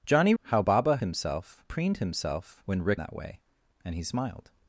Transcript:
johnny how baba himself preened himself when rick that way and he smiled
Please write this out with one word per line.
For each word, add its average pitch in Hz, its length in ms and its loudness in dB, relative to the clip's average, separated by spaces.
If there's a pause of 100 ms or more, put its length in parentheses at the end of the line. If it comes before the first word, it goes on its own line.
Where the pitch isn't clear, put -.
johnny 170 280 6 (100)
how 107 180 2
baba 120 400 4
himself 80 680 -4
preened 190 320 -2
himself 82 640 -6
when 92 180 -2
rick 95 180 0
that - 180 -10
way - 260 -12 (440)
and 87 100 -6
he 85 80 -4
smiled 123 480 -6 (180)